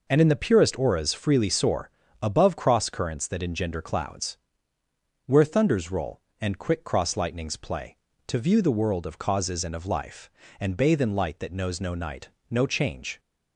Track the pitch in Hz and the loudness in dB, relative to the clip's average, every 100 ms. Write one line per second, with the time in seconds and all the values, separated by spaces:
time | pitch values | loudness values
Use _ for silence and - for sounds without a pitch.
0 | _ 139 160 147 - 226 151 - 131 87 | _ 4 6 4 4 6 6 2 0 2
1 | 78 - - 139 101 - 123 78 - _ | -2 -2 2 2 2 2 0 0 -6 _
2 | _ _ 110 101 190 165 - 117 - - | _ _ 0 4 4 4 2 2 0 -4
3 | 87 78 - 90 87 85 87 82 - 92 | -6 -4 -6 -4 -4 -4 -4 -4 -4 -4
4 | 73 - - - _ _ _ _ _ _ | -4 -8 -10 -12 _ _ _ _ _ _
5 | _ _ - 139 151 214 214 104 82 90 | _ _ 2 4 6 4 2 2 0 -4
6 | 64 - _ _ 104 98 - 165 - 101 | -4 -10 _ _ -6 -4 -2 -4 0 0
7 | 90 - 87 85 78 - - 82 60 _ | 0 -2 -4 -4 -10 -10 -8 -8 -8 _
8 | _ _ - 127 135 220 175 107 110 92 | _ _ -6 -2 2 2 2 0 0 -2
9 | 82 - - 98 90 87 85 82 92 85 | -4 -6 -2 0 -2 -4 -6 -6 -4 -4
10 | - - - _ - - 98 90 139 160 | -4 -18 -20 _ -20 -6 -6 0 2 2
11 | 117 101 85 - 90 92 92 87 92 87 | 2 0 -2 -4 -8 -4 -4 -4 -4 -4
12 | 82 65 - _ _ 117 139 - 135 65 | -6 -10 -16 _ _ -2 -2 -2 -4 -4
13 | - - _ _ _ | -12 -14 _ _ _